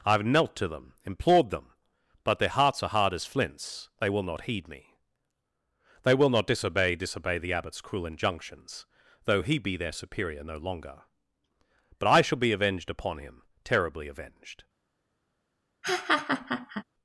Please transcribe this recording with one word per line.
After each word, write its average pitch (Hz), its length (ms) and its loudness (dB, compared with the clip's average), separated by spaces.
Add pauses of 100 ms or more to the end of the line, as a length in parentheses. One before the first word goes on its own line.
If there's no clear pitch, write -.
I 104 100 4
have 104 120 2
knelt 139 300 2
to 98 120 -2
them, 71 260 -10 (120)
implored 147 440 4
them, 82 180 -6 (560)
but 107 160 0
their 98 100 2
hearts 139 320 2
are 95 80 -2
hard 101 240 2
as 82 120 -6
flints. - 640 -6 (100)
They 104 100 0
will 101 140 0
not 85 220 -8
heed 104 220 -6
me. - 280 -18 (1080)
They 127 120 6
will 139 140 6
not 113 180 2
disobey 92 480 2
disobey 87 420 -4
the 87 160 -4
abbot's 85 280 -6
cruel 90 260 -6
injunctions, - 800 -8 (380)
though 101 180 2
he 139 160 0
be 98 180 -4
their 80 140 -4
superior 80 520 -8
no 78 140 -10
longer. 76 440 -10 (1000)
But 98 80 2
I 147 160 8
shall - 160 -2
be 120 120 4
avenged 98 380 0
upon 85 300 -6
him 65 240 -18 (200)
terribly 80 440 0
avenged." - 560 -16 (2500)